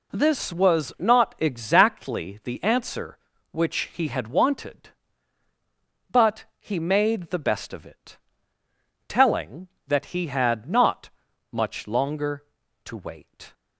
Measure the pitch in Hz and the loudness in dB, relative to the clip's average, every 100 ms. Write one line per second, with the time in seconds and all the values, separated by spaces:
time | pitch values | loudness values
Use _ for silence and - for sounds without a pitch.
0 | _ 196 302 285 - 170 185 165 147 - | _ 0 0 0 -6 2 4 4 -2 -4
1 | 196 247 226 - 156 120 107 170 220 - | 2 4 2 0 -4 -4 4 6 6 2
2 | - 110 85 101 - 123 - 247 - 113 | -6 -6 -6 -10 -8 -4 -2 -2 -4 -8
3 | 82 - _ _ _ 156 165 - - - | -8 -12 _ _ _ -4 -2 -2 -8 -6
4 | 156 127 110 147 262 277 - - - _ | -4 -4 -2 0 2 0 -8 -16 -20 _
5 | _ _ _ _ _ _ _ _ _ _ | _ _ _ _ _ _ _ _ _ _
6 | _ 247 220 - - _ - 190 165 196 | _ 2 2 0 -20 _ -6 -4 0 2
7 | 214 226 170 175 135 107 - 87 78 - | 2 -2 -4 -2 0 -2 -4 -12 -14 -20
8 | - - _ _ _ _ _ _ _ _ | -20 -20 _ _ _ _ _ _ _ _
9 | _ 240 262 101 78 127 185 _ - 143 | _ 4 4 4 -4 -14 -16 _ -2 -2
10 | - 180 165 131 123 117 120 226 190 - | -2 -6 -4 0 0 0 0 2 2 0
11 | - _ _ _ _ 117 110 - - 117 | -16 _ _ _ _ -4 -4 -4 -4 -2
12 | 139 147 147 143 _ _ _ _ - 110 | -2 -4 -6 -6 _ _ _ _ -14 -10
13 | 85 80 - _ - _ _ | -10 -12 -18 _ -20 _ _